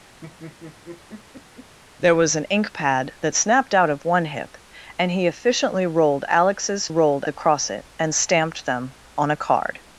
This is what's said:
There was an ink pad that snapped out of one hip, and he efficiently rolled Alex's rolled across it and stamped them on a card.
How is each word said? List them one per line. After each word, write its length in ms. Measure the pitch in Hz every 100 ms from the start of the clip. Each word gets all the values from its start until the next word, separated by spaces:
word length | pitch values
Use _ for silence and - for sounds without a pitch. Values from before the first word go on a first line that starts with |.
| - - 160 - 160 - 160 - 170 170 - 214 - 269 - - - - - -
There 140 | 175
was 200 | 165 160
an 100 | 151 -
ink 260 | 202 208
pad 400 | - 147 131 135 -
that 140 | 156
snapped 400 | - 208 254 254
out 140 | 196 165
of 160 | 147
one 200 | 165 175
hip, 340 | 160 143 - - - - - -
and 140 | 180
he 140 | 180 175
efficiently 600 | - 233 - 262 185 180
rolled 380 | 160 156 139 -
Alex's 600 | 170 185 196 - 202 -
rolled 380 | 160 156 139 151
across 420 | - 165 147 -
it 160 | 101 - -
and 160 | 160
stamped 500 | 151 - 170 160 -
them 280 | - 127 127 - - -
on 140 | 147
a 60 | 151
card. 440 | - 131 - - -